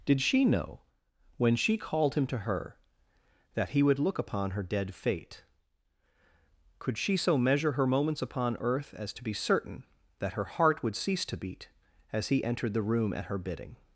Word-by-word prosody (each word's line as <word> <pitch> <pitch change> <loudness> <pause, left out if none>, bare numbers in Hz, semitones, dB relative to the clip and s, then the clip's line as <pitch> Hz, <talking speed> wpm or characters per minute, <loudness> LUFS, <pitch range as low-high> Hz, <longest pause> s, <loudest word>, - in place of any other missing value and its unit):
"Did 140 -2 +4
she 265 - +5
know, 245 - +1 0.6
when 120 -1 +5
she 220 - +3
called 155 -8 0
him 145 -3 +2
to 130 -1 -3
her, 100 -3 -4 0.7
that - - -1
he 140 0 +4
would 140 -1 +5
look 190 +7 +1
upon 100 -1 -3
her 100 +1 -3
dead 100 0 -3
fate? - - -4 1.4
Could - - -4
she 195 - +1
so 175 -3 +3
measure 140 +4 +3
her 135 +1 +2
moments 145 +4 +1
upon 120 -3 -2
earth 130 +4 -2
as 105 -1 -7
to 120 - -13
be 110 -3 -3
certain 100 - 0 0.4
that - - -3
her - - -3
heart 160 -2 +3
would 110 -3 -2
cease 190 - 0
to - - -6
beat 95 -1 -10 0.4
as 110 0 -2
he 135 0 +3
entered 120 -1 -2
the 115 - +1
room 110 -1 +1
at - - -6
her 100 - -4
bidding? 90 - -8
125 Hz, 190 wpm, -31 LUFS, 110-145 Hz, 1.4 s, she